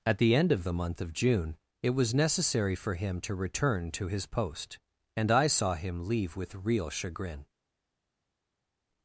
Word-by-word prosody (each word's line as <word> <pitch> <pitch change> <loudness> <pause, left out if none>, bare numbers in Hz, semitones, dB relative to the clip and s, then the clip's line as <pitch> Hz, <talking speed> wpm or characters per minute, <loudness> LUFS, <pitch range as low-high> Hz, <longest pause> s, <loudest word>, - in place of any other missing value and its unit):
At 110 -2 +2
the 115 +1 +6
end 160 +9 +5
of 95 - +2
the 90 -1 -3
month 85 -1 -4
of 85 -4 -7
June 85 -6 +1 0.3
it 125 - +3
was 125 -2 +1
necessary 140 - +3
for 95 +2 -4
him 90 -1 -4
to 100 +3 -4
return 95 - -1
to 100 +3 -4
his 100 -1 -3
post - - -5 0.4
and 110 0 +1
I 130 +6 +7
saw 95 -10 +3
him 85 +1 -7
leave 105 -7 -2
with 95 +2 -8
real 110 +3 -1
chagrin. 85 -6 -7
100 Hz, 170 wpm, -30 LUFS, 90-115 Hz, 0.4 s, I